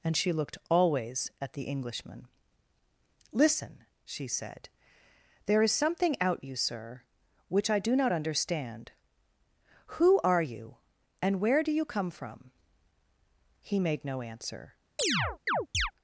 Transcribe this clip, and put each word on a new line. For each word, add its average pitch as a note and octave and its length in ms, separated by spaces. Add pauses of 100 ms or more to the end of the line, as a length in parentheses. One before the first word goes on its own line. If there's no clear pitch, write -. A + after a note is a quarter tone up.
And E3 140
she F3 160
looked D#3 240 (120)
always D3 680
at C3+ 140
the C#3 100
Englishman. B2 640 (1040)
"Listen," - 540 (200)
she - 220
said, - 420 (760)
"there G#3+ 160
is A3 100
something E4 480
out F#3 240
you, C3+ 120
sir, A#2 480 (460)
which G3 200
I G#3+ 100
do A3+ 160
not C4 180
understand. D3 800 (1000)
Who F#4 300
are F3 200
you, A2+ 340 (440)
and G3 200
where B3+ 220
do D#4 80
you D#4 140
come F#3+ 260
from?" A#2 400 (1080)
He G3+ 180
made D#3+ 260
no C3 160
answer. - 540 (1300)